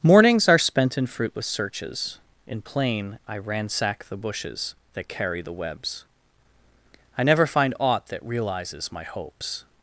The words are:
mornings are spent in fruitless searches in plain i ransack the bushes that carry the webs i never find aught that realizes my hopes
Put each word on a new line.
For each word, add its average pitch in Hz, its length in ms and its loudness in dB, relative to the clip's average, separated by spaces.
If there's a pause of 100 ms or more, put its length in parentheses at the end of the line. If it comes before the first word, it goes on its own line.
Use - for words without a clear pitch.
mornings 214 460 8
are 170 80 8
spent 131 400 2
in 131 80 0
fruitless - 400 -6
searches - 720 -8 (300)
in 113 160 -8
plain 110 680 -4
i 107 100 -8
ransack 104 720 -4
the 104 80 -8
bushes 98 580 -8 (200)
that 92 140 -10
carry 87 340 -4
the 85 80 -10
webs 82 540 -10 (1120)
i 127 80 -2
never 156 240 4
find 135 320 2
aught 123 260 0
that - 180 -10
realizes 92 680 -6
my 82 100 -10
hopes - 600 -10 (180)